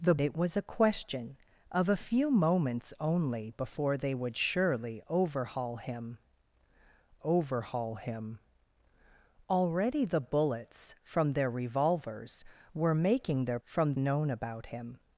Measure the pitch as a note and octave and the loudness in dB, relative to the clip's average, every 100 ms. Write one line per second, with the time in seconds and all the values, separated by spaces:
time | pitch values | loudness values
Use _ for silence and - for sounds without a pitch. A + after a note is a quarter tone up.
0 | E3+ D3+ C#3+ D#3+ F3 G3+ - - A3 - | 4 2 0 0 -2 -2 -6 2 2 2
1 | - C3+ A#2 C#3 - _ _ F3+ F#3 G3+ | -6 -8 -10 -16 -20 _ _ 0 2 0
2 | - A#3 D4 A#3+ D#3+ F#3 C#3 A#2+ - - | 0 0 4 4 6 4 2 -2 -6 -4
3 | D3+ F3 D3 A#2 A2 - B2+ - C#3+ C#3 | 0 2 2 -2 -6 -6 -6 -2 0 0
4 | C#3 C3 B2 A#2 - F3+ F#3 B2 A#2 A2 | -2 -2 -4 -2 -2 2 2 2 -4 -10
5 | - E3+ F3+ C#3 A#2+ C3+ B2 A#2 - A#2+ | -2 0 2 0 -4 -4 -4 -6 -6 -8
6 | A#2 B2 _ _ _ _ _ _ - _ | -8 -12 _ _ _ _ _ _ -20 _
7 | _ - D3+ F3 C#3+ B2+ A2+ A#2+ A2+ A2 | _ -8 0 2 2 -2 -2 -4 -4 -6
8 | A#2+ A2 A2 A2 _ _ _ _ _ _ | -6 -6 -8 -10 _ _ _ _ _ _
9 | _ - _ _ - F#3 F3+ E3+ A3 D4 | _ -20 _ _ -2 0 2 2 0 0
10 | G#3 D#3+ B2+ D3 D3+ A#2 A2+ - - - | 2 0 2 2 2 0 -6 -10 -10 -10
11 | - E3+ D3+ C#3 C3+ B2 B2 B2+ D3+ F3 | -4 0 2 2 0 -2 -2 2 2 2
12 | A2+ A2 A2 - - - - D#3 E3 D#3 | -2 -10 -10 -10 -12 -18 -12 0 2 4
13 | F3+ A#3+ - C3+ B2 A#2+ - - D#3 C3+ | 4 2 2 0 0 -2 -2 0 2 2
14 | C#3 C#3+ D3+ A#2 A#2 A2+ - A#2+ A#2 B2+ | 2 2 0 -2 -6 -8 -10 -10 -10 -14
15 | _ | _